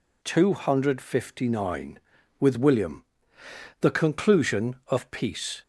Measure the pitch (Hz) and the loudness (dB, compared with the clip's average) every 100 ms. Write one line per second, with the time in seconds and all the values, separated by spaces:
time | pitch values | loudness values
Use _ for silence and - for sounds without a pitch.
0 | _ _ - 165 196 160 - 135 139 131 | _ _ -2 2 2 2 0 0 0 -2
1 | - 127 - - 123 113 95 76 69 - | -4 -4 -4 -4 -2 -2 -2 -4 -10 -16
2 | _ _ _ _ 139 120 143 123 87 69 | _ _ _ _ 2 4 2 2 0 -8
3 | _ _ _ _ - - - _ 151 - | _ _ _ _ -20 -18 -20 _ 0 2
4 | 160 143 - 196 120 104 117 127 - 127 | -2 0 4 4 4 -2 -4 -8 -4 -4
5 | - - 117 - - - | -4 -6 -6 -6 -10 -10